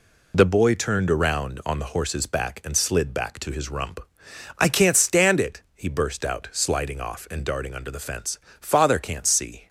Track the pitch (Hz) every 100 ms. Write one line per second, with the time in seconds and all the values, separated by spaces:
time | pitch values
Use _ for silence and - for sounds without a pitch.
0 | _ _ _ - 92 101 117 117 - 101
1 | 92 80 82 76 67 65 - 76 69 -
2 | 76 73 - 73 62 - 76 76 - 87
3 | 73 64 58 - - 71 69 71 67 -
4 | - _ - - - - 160 - 190 -
5 | - 175 190 185 90 - _ _ 95 73
6 | 71 - 67 58 - - - 71 71 67
7 | 58 57 - 78 69 67 67 65 65 71
8 | - 62 - - _ - - 147 151 101
9 | - 73 - - 58 58 _